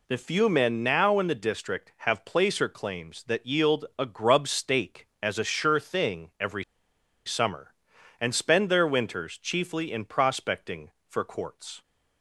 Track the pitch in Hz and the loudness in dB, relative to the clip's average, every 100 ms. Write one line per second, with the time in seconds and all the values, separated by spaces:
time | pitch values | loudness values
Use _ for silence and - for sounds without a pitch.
0 | _ 127 - 175 226 151 120 117 120 147 | _ -6 -2 2 4 4 2 2 0 2
1 | 202 202 180 131 110 101 - 92 _ _ | 2 2 0 0 -2 -4 -6 -8 _ _
2 | - 110 - 165 196 - 123 - 104 90 | -2 -2 -2 0 0 0 -4 -2 -6 -6
3 | 80 - - 113 123 147 151 151 - - | -10 -18 -6 -6 -2 0 2 2 -4 -8
4 | 131 95 113 143 139 - - 131 95 - | -8 0 4 4 4 -6 0 0 0 -12
5 | _ _ 107 104 104 - 156 151 - 185 | _ _ -4 -2 -4 0 0 0 -2 -2
6 | 143 85 80 _ 101 104 90 _ _ _ | -2 -4 -12 _ -4 -4 -10 _ _ _
7 | _ _ - - 113 76 69 _ _ _ | _ _ -8 0 0 0 -14 _ _ _
8 | - _ 120 - - 170 202 180 165 131 | -20 _ -2 -2 4 4 6 2 4 2
9 | 110 92 82 - - 175 175 160 165 110 | 0 -6 -8 -10 -6 -4 -4 -6 -4 -6
10 | 101 - 131 - - 92 - 85 76 _ | -4 2 2 0 -4 -4 -6 -12 -12 _
11 | _ - - - 82 _ - - _ _ | _ -6 -6 -6 -8 _ -18 -18 _ _
12 | _ _ | _ _